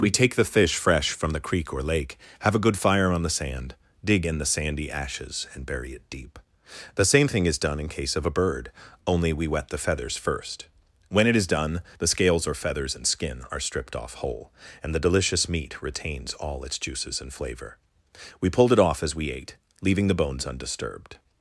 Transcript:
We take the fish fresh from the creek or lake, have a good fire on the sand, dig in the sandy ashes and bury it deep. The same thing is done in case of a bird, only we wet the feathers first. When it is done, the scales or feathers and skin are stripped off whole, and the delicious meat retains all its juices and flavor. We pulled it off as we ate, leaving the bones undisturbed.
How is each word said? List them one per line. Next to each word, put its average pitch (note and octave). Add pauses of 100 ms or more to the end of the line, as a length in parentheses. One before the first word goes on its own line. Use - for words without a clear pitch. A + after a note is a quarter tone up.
We G#2
take B2+
the A2
fish G2
fresh E2
from -
the D#2
creek F2
or C2+
lake, D2+ (220)
have G#2
a G#2+
good A2
fire F#2+
on E2+
the E2
sand, C2+ (280)
dig G2
in D#2+
the D2+
sandy D2+
ashes -
and C2
bury C2
it -
deep. C2 (560)
The B2
same C#3+
thing F#2
is D#2
done D2
in D2+
case D2
of D2
a D#2+
bird, D2 (380)
only E2+
we D#2
wet D2+
the -
feathers C#2+
first. - (400)
When G#2+
it A#2
is G2+
done, D#2+ (140)
the E2+
scales F2
or D2+
feathers D2
and A#1+
skin B1+
are C#2+
stripped -
off A1+
whole, - (300)
and D#2+
the -
delicious F2+
meat D#2+
retains C#2
all C#2+
its C2
juices -
and C2
flavor. A#1+ (600)
We F#2
pulled B2
it A2
off E2
as D#2
we D#2
ate, C2 (240)
leaving F#2+
the F2+
bones C2+
undisturbed. B1 (240)